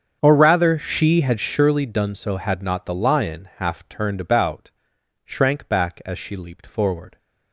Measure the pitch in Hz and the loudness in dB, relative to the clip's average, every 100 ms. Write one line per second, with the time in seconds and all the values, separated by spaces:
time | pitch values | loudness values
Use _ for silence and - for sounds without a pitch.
0 | _ _ 151 147 151 170 170 160 - - | _ _ 4 8 6 6 2 0 -4 0
1 | 156 170 131 117 - - 147 147 135 104 | 2 2 0 -2 -2 0 2 2 -2 -2
2 | 104 98 107 95 104 92 95 90 - 90 | -2 -4 -6 -4 -4 -4 -2 -6 -4 -2
3 | 120 147 95 78 92 - 90 - _ - | 0 0 -2 -8 -16 -6 -6 -6 _ -6
4 | 104 98 87 117 85 76 _ _ _ _ | -4 -4 0 0 0 -4 _ _ _ _
5 | _ _ _ - 131 143 - 98 87 - | _ _ _ 0 0 0 -2 -2 -2 -6
6 | - 90 - 98 87 85 - - 101 85 | -10 -10 -8 -10 -10 -16 -12 -2 -2 -2
7 | - _ _ _ _ | -12 _ _ _ _